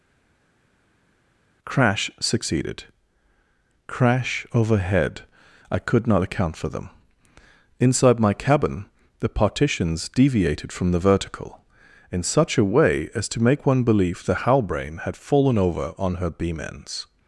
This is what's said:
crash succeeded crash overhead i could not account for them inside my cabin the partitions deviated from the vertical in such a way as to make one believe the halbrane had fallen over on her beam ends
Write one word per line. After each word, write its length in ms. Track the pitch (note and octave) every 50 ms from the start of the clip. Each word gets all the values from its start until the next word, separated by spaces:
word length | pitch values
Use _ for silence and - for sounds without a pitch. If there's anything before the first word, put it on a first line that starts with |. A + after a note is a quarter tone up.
| _ _ _ _ _ _ _ _ _ _ _ _ _ _ _ _ _ _ _ _ _ _ _ _ _ _ _ _ _ _ _ _ _
crash 460 | - - C#3 B2+ G#2+ G2 - - - _ _
succeeded 680 | - - - A2+ - - G2+ C#2+ - - - - - - _ _ _ _ _ _ _ _ _ _ _ _ _ _ _ _ _ _ _ -
crash 560 | - - C3 B2 B2 C3 B2 - - - - - -
overhead 680 | A#2 A2+ A2 A2+ G2+ F#2 F2+ G2+ F2 D2 A#1+ - - - _ _ _ _ _ _ _ _ _
i 80 | -
could 300 | F2+ _ - - A2+ A2
not 160 | A#2 G#2 F2 F#2+
account 320 | - - - F#2+ D#2+ D#2+
for 140 | - - D#2
them 220 | - G1+ - - - _ _ _ _ _ _ _ _ - _ _ _ _ _ _ _
inside 440 | _ B2+ B2+ B2+ - - B2+ A#2 A#2
my 120 | A2 G#2 G2
cabin 520 | - - C3 C#3+ D3 - D2 C2+ F2+ G2+ _ _ _ _ _ _ _
the 80 | -
partitions 800 | A2+ _ - A2 F#2+ - - C#3+ C#3+ - - F#2+ E2 E2 D#2+ -
deviated 640 | - - B2+ C3 C#3+ B2+ G#2+ F2+ D#2 D2+ - - -
from 200 | - - F#2+ F2+
the 80 | F2
vertical 680 | F2 F2+ G2 G2 F#2+ - - - - - - - - _ _ _ _ _ _ - _ _ _
in 100 | - F2+
such 360 | E2+ - - D3 E3 - -
a 60 | - G#2+
way 460 | G2 G#2 C#3+ D#3+ F#2+ D2 C#2 D#2+ - -
as 120 | A2 G2+ -
to 120 | - A#2+
make 240 | A#2 A#2+ D3 C#3+ -
one 180 | C#3+ C3 B2+ A#2+
believe 420 | B2 A2 G#2 F#2 F2 F2+ - -
the 100 | - F2+ - -
halbrane 540 | A#2+ B2+ C#3 A2+ E2+ E2 C#2+ C2+ D2 D#2+ F2+
had 180 | - F#2+ F2+
fallen 400 | - - - D3 C#3+ C#3 C#3 A#2+
over 360 | G#2 F#2+ F2+ D#2+ D#2+ C#2+ D#2 F2
on 180 | - F#2+ F#2 F2
her 140 | E2+ F#2 E2+
beam 300 | D#2 - E2+ E2+ E2 D#2
ends 480 | - - - C#2 - - - - - _ _ _ _